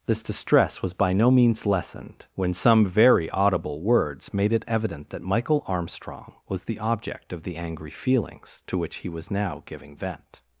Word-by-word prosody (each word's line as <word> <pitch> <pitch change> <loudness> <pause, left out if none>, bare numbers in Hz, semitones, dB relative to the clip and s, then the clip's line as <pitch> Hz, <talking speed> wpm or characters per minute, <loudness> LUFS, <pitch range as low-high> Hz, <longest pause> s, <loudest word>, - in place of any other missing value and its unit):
This - - 0
distress - - +2
was 90 - -3
by 95 0 +1
no 110 +6 +5
means 120 -4 +4
lessened 100 -3 -3
when 90 -1 -1
some 110 +3 +5
very 100 -3 +5
audible 95 -7 0
words 90 - 0
made 100 +2 +1
it 115 -1 +1
evident 110 -10 -3
that - - -8
Michael 120 +10 0
Armstrong 90 -3 -6 0.2
was - - -4
the - - -5
object 115 0 -4
of 85 -3 -8
the 90 - -6
angry 80 -2 -8
feelings 130 - -3
to - - -2
which - - -4
he - - -7
was 85 -1 -7
now 100 -7 -3
giving 75 0 -13
vent. 65 - -9
100 Hz, 180 wpm, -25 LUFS, 85-115 Hz, 0.2 s, no